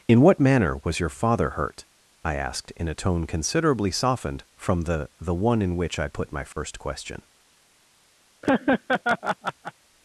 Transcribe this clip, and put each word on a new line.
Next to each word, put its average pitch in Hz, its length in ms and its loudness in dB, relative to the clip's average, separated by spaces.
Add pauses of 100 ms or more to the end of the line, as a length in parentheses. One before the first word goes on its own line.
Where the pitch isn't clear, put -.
In 117 140 8
what 180 180 8
manner 117 440 4
was 85 160 -2
your 85 100 0
father 92 420 0
hurt?" - 340 -6 (380)
I 78 100 -4
asked, 67 380 -8
in 87 160 -6
a 78 80 -4
tone 87 320 -2
considerably 110 640 -2
softened 90 520 -4 (120)
from 87 260 -2
the 80 280 -4 (100)
the 85 160 -4
one 110 260 0
in 90 160 0
which 87 220 -4
I 76 80 -4
put - 260 -8
my 71 100 -6
first - 360 -10
question. - 420 -10 (2750)